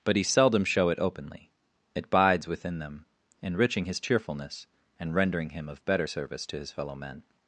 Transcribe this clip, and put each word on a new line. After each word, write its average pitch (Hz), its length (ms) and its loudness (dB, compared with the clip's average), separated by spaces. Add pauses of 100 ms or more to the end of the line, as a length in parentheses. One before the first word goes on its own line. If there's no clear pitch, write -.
But 104 120 2
he 98 80 2
seldom 110 420 4
show 90 240 2
it 82 100 0
openly; 80 520 -6 (420)
it 90 160 -6
bides 95 380 4
within 85 320 -6
them, 76 260 -10 (360)
enriching 95 440 0
his 90 140 -6
cheerfulness 73 680 -4 (320)
and 82 160 -4
rendering 87 360 2
him 76 180 -8
of 71 160 -14
better 90 220 2
service 71 420 -6
to 76 120 -8
his 71 120 -10
fellow 71 240 -8
men. 69 280 -12 (240)